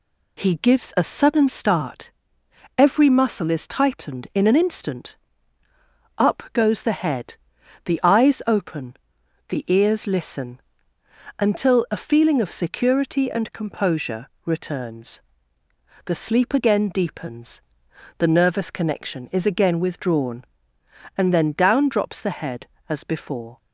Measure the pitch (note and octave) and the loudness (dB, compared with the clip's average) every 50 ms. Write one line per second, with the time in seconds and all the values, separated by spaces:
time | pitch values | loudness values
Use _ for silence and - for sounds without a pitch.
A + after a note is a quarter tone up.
0 | _ _ _ _ _ _ _ - - G3 F3 - - A#3+ B3+ B3+ - - - - | _ _ _ _ _ _ _ -2 0 0 0 2 4 4 4 4 0 -4 -2 -2
1 | E3+ - - - C#4+ D4 - D#4 C#4+ C4 - - - A3 F#3 D#3 C#3 B2 - - | -2 -2 0 2 2 4 4 4 2 2 2 0 0 0 0 0 -2 -6 -10 -16
2 | - - _ _ _ _ _ _ _ _ _ _ - - _ - C#4 C#4 - - | -20 -20 _ _ _ _ _ _ _ _ _ _ -20 -6 _ 4 4 4 6 4
3 | D4+ C#4 B3+ C4 C4 A#3+ - - F3+ D#3+ E3 D#3 - - - - - C#4 - - | 4 6 6 4 2 0 -2 -4 -2 -2 -2 -2 -4 -8 -2 0 0 0 0 -4
4 | - - C3+ B2 B2+ - _ G3 G3 G#3 A#3+ D#4 F4+ F4 - - - D3+ B2+ B2 | -10 -10 -10 -10 -12 -4 _ 2 4 4 4 4 2 0 -2 -6 -6 -6 -8 -8
5 | - - - _ _ _ _ _ _ _ _ _ _ _ _ _ _ _ _ _ | -12 -16 -20 _ _ _ _ _ _ _ _ _ _ _ _ _ _ _ _ _
6 | _ _ _ - A3+ C#4 - - - - _ A#3+ A3 G#3+ A3+ - - - G3 - | _ _ _ 0 0 0 0 -2 -14 -6 _ 0 2 2 0 0 -2 -4 -4 -2
7 | - E3 C#3 B2 A#2 - - _ _ _ _ _ _ - - - _ - E3+ - | -4 -4 -4 -4 -6 -12 -18 _ _ _ _ _ _ -20 -20 -12 _ -4 -2 2
8 | - F3 F#3+ A3 B3+ C#4+ C4+ - - - A3 G#3 - - - D#3 C3 B2 - _ | 4 4 6 6 6 4 2 2 0 0 0 0 -2 -6 -10 -10 -10 -10 -14 _
9 | _ _ _ _ _ _ _ _ _ _ - - - - F3+ F#3+ G3+ G#3 A3 G#3 | _ _ _ _ _ _ _ _ _ _ -6 -6 -2 0 2 2 4 2 0 -2
10 | - G#3 F#3+ F3+ - - - - B2+ B2 B2 - _ _ _ _ _ _ _ _ | -2 -2 -2 -2 -4 -4 -8 -8 -8 -8 -10 -16 _ _ _ _ _ _ _ _
11 | _ _ _ - - - - - G3+ G#3 G3 - - C4+ B3 B3 - - G#3 - | _ _ _ -20 -20 -20 -6 -2 0 0 0 2 2 4 4 4 2 0 -6 -8
12 | - - D4 D4+ D#4 D#4+ D4+ B3+ G#3+ - - - F3+ E3 - - B3 B3 C4 C4+ | -2 2 2 4 4 4 2 2 0 -2 -2 -4 -4 -6 -2 0 0 2 2 2
13 | C#4 - - C#4 C4+ - - A#3 A3+ - - - G#3+ G#3 - - G#3+ F3+ E3 D#3 | 0 -2 -2 -2 -2 -2 -2 -4 -6 -6 -8 -10 -10 -10 -4 -2 0 0 0 0
14 | - - A2+ A2 C3 _ _ _ _ E3 E3 - - - D3+ C3 B2 A#2 A2+ A2+ | -2 -6 -8 -8 -10 _ _ _ _ -4 -4 -4 -4 -8 -6 -6 -6 -8 -10 -12
15 | A2+ - - - _ _ _ _ _ _ _ _ _ _ _ _ _ _ _ - | -14 -14 -14 -14 _ _ _ _ _ _ _ _ _ _ _ _ _ _ _ -16
16 | _ - F3 - - - A3 A#3+ B3 _ - C4+ - A3+ G#3 G#3 G#3 G3+ - F#3+ | _ -6 -4 -4 -2 0 2 2 2 _ 0 0 2 2 2 2 0 0 0 -2
17 | F3+ D#3+ _ - - B2 A#2 A#2 A#2 - - - _ _ _ _ _ _ _ - | -2 -2 _ -12 -14 -12 -12 -12 -12 -12 -14 -14 _ _ _ _ _ _ _ -20
18 | - - _ _ E3+ E3+ D#3+ E3+ F3 F3+ E3+ G3+ F#3 - - - F3 D#3+ - - | -20 -20 _ _ 2 4 4 4 4 2 0 -2 -6 -6 -4 -4 -2 -2 -4 -6
19 | - - - C3 B2+ - - F#3 F3 G#3 F3+ - G3+ F#3 E3+ E3+ F3 F#3 F3 - | -8 -10 -10 -10 -10 -4 -4 0 0 0 0 2 2 2 2 0 -2 -4 -4 -4
20 | - F#3 E3 D3+ C3+ B2 A#2 A#2+ - _ _ _ _ _ _ _ _ _ _ - | -2 0 0 2 0 -2 -6 -8 -14 _ _ _ _ _ _ _ _ _ _ -20
21 | - - _ - F#3+ F#3 F3+ E3+ D#3 D#3 D3 - F3+ F#3+ A3 C4+ C#4+ C#4 - A3 | -20 -10 _ 0 2 4 4 4 2 2 2 2 2 2 4 4 2 2 0 -2
22 | - - - - - G#3 D#3+ - D#3+ C#3 B2 A#2+ - _ _ _ _ _ D#3 - | -4 -4 -10 -6 -6 -6 -6 -4 -6 -8 -8 -8 -12 _ _ _ _ _ -8 -8
23 | - - D#3+ D#3 - - D3 A#2+ A2+ A2+ A#2+ _ _ _ | -4 -6 -6 -6 -6 -8 -8 -8 -8 -12 -16 _ _ _